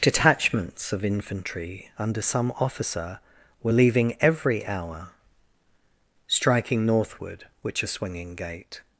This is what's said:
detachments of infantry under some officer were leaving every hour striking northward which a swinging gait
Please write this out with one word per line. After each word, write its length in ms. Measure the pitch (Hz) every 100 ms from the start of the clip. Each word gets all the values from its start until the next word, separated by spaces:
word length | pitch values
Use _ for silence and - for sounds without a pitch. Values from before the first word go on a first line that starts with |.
detachments 880 | - - 160 139 - 113 85 - -
of 120 | 98
infantry 840 | 101 101 - 98 - 90 85 95 - -
under 240 | 107 110
some 320 | - 127 120 -
officer 640 | 131 - 117 - 85 95 _ _ _ _
were 120 | 117
leaving 440 | 117 123 120 117 -
every 460 | 151 160 139 110 -
hour 480 | 98 85 80 90 _ _ _ _ _ _ _ _ _ _ _ -
striking 580 | - 139 123 - 117 110
northward 600 | 113 107 - 90 92 - _
which 200 | 113 -
a 60 | -
swinging 480 | - 98 87 87 87
gait 460 | 87 85 - - _